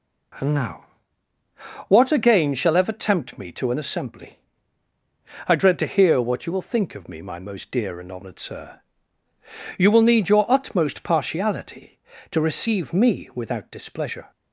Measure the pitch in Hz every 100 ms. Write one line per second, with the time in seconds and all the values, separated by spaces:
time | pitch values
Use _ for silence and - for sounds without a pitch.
0 | _ _ _ - 139 147 117 - _ _
1 | _ _ _ _ _ _ - - - 208
2 | 254 294 240 214 147 135 175 160 185 -
3 | - 190 139 - 90 - 123 135 143 180
4 | 131 - - _ _ _ _ _ _ _
5 | _ _ _ - - 160 190 175 151 -
6 | 185 139 120 123 - 185 - 233 175 104
7 | 87 80 95 87 95 98 - 127 101 87
8 | 90 92 95 90 - 87 - - _ _
9 | _ _ _ _ - - - - 185 226
10 | 226 233 185 208 - 262 - 190 151 -
11 | - 165 - 160 214 143 - - - _
12 | _ - - 160 156 - 226 208 139 180
13 | 247 127 - - 113 117 - - - -
14 | 139 - - _ _